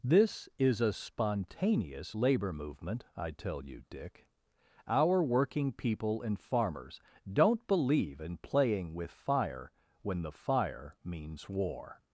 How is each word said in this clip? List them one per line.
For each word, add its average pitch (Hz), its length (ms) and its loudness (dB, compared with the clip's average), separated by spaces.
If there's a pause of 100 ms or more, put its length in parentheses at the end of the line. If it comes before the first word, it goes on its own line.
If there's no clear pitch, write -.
This 185 540 4
is 127 240 4
a 110 120 4
spontaneous 104 1200 -2
labor 107 400 2
movement, 76 500 -6 (140)
I 82 140 -4
tell 76 340 -6
you, 64 240 -14
Dick. - 380 -14 (600)
Our 156 340 2
working 135 520 0
people 110 480 -2
and 107 180 -2
farmers 82 640 -2 (280)
don't 185 380 4
believe 139 500 2
in 80 200 -6
playing 104 560 0
with 85 160 -4
fire 80 600 -4 (280)
when 90 220 -2
the 78 100 -6
fire 78 720 -2
means 80 460 -8
war. 92 500 -4 (140)